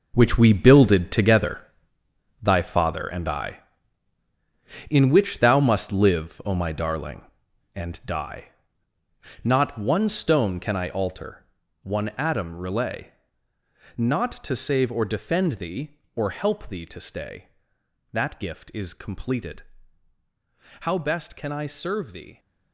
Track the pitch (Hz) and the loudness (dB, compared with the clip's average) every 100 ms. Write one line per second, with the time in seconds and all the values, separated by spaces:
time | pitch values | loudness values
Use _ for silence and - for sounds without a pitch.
0 | _ 120 117 - 117 95 120 143 117 98 | _ 4 6 8 6 8 10 10 8 4
1 | 87 - 104 110 85 - - _ _ _ | 2 0 4 4 2 -8 -16 _ _ _
2 | _ _ _ _ 104 92 - 87 82 80 | _ _ _ _ 0 0 2 0 0 -2
3 | - 90 80 73 50 - _ _ _ _ | -8 -6 -6 -6 -8 -12 _ _ _ _
4 | _ _ _ _ _ _ _ - - 143 | _ _ _ _ _ _ _ -20 0 2
5 | 135 165 202 - 120 139 135 104 - 98 | 6 4 2 2 4 4 4 2 0 2
6 | 101 85 80 - 101 92 85 78 80 80 | 4 4 -4 -10 -4 -2 -2 -2 -4 -4
7 | 71 65 - _ _ _ _ 95 85 82 | -8 -14 -20 _ _ _ _ -10 -10 -10
8 | - 80 65 - - _ _ _ _ _ | -8 -8 -8 -14 -20 _ _ _ _ _
9 | _ _ - - 113 127 143 113 104 175 | _ _ -20 -8 0 0 0 -4 -2 0
10 | 214 - - 156 107 92 - 98 90 95 | 0 -2 0 2 2 -2 -4 -4 -4 -4
11 | 92 - 67 - _ _ _ _ 95 104 | -4 -6 -14 -16 _ _ _ _ -6 -4
12 | 104 - 156 139 85 82 92 101 120 - | -4 -4 -4 -4 -6 -8 -6 -4 -4 -8
13 | - _ _ _ _ _ _ _ - - | -16 _ _ _ _ _ _ _ -16 -4
14 | 117 151 - - - 127 - 135 123 117 | -2 0 -4 -8 -8 -6 -2 0 0 -2
15 | 107 104 - 170 185 110 87 95 151 _ | -4 -4 -2 -2 -2 -4 -8 -10 -12 _
16 | _ - 101 - 208 208 - 90 82 - | _ -6 -6 -2 -4 -4 -8 -12 -12 -12
17 | - 87 65 50 _ _ _ _ _ _ | -10 -10 -12 -16 _ _ _ _ _ _
18 | _ 110 139 - 92 78 - 107 90 - | _ -6 -6 -6 -10 -10 -12 -10 -10 -10
19 | - 92 - 127 76 - - - - _ | -12 -10 -6 -6 -6 -16 -20 -20 -20 _
20 | _ _ _ _ _ _ _ - 165 180 | _ _ _ _ _ _ _ -10 -6 -4
21 | 147 170 - - 143 147 147 - 170 214 | -4 -6 -8 -12 -10 -8 -8 -8 -8 -8
22 | 135 87 - - _ _ _ | -8 -14 -18 -20 _ _ _